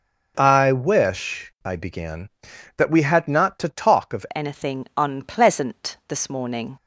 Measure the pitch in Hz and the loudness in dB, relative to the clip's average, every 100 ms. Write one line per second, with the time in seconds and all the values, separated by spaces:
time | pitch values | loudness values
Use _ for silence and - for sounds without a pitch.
0 | _ _ _ - 139 135 135 131 139 208 | _ _ _ 2 6 6 4 2 2 2
1 | 98 92 - - - _ 95 90 90 87 | 2 0 -10 -12 -14 _ -8 -8 -8 -10
2 | 82 80 98 _ - - - - 139 160 | -10 -10 -14 _ -20 -20 -20 -2 2 4
3 | 143 170 143 147 185 - 165 - 220 143 | 4 2 2 0 0 -2 -8 -2 2 2
4 | - 107 - 156 147 143 147 131 127 - | 0 -10 -8 -8 -8 -6 -6 -6 -6 -2
5 | 147 135 - - 233 - 127 - - - | -2 -4 -10 2 2 4 -6 -6 -14 -14
6 | _ 143 - 135 123 120 117 139 | _ -8 -6 -8 -6 -8 -10 -14